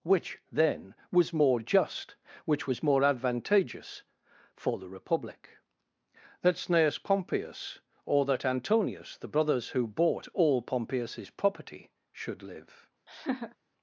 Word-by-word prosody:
Which, 185 0 +1
then, 155 -10 +1 0.2
was 180 -1 +4
more 140 -7 +4
just, - - +1 0.3
which 150 -2 0
was 130 +2 -2
more 140 -3 +4
advantageous 130 - +1 0.5
for - - -2
the 95 -1 -12
republic, 95 0 -5 0.8
that 180 0 +4
Cnaeus 160 -4 +2
Pompeius, 195 -2 -2 0.3
or 145 -1 +3
that 135 -1 0
Antonius 195 - 0
the - - -10
brothers 150 -5 +1
who 125 -3 0
bought 165 +11 0
all 150 -8 +4
Pompeius's 120 0 -4
property, 200 0 -3 0.2
should - - -8
live? - - -16
145 Hz, 115 wpm, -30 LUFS, 125-170 Hz, 0.8 s, was